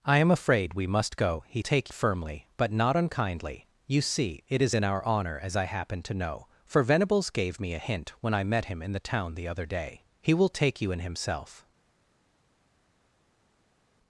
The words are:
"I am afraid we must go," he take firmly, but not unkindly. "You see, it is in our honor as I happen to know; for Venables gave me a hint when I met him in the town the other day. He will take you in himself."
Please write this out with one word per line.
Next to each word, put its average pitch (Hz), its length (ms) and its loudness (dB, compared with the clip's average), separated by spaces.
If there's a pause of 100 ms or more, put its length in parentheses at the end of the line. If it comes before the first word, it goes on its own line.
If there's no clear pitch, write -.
"I 143 140 6
am 165 140 6
afraid 107 420 4
we 95 140 0
must 104 280 2
go," 82 320 0
he 117 140 -4
take 135 340 0
firmly, 85 640 -4
but 117 160 0
not 117 240 2
unkindly. 92 720 -2 (180)
"You 139 160 2
see, 110 460 -2
it 135 120 0
is 131 140 4
in 113 100 4
our 98 220 0
honor 98 340 0
as 92 160 -8
I 98 100 0
happen 92 400 -6
to 110 100 -6
know; 85 320 -4 (180)
for - 180 2
Venables 185 460 2
gave 90 320 -2
me 90 140 -4
a 78 100 -8
hint 92 380 -6
when 113 100 0
I 101 100 0
met 110 220 0
him 82 160 -8
in 92 120 -6
the 95 80 -2
town 90 340 -4
the 85 140 -6
other 85 180 -6
day. 80 380 -8 (180)
He 156 100 2
will 180 160 4
take 143 320 0
you 101 100 0
in 90 100 -2
himself." 87 680 -6 (2500)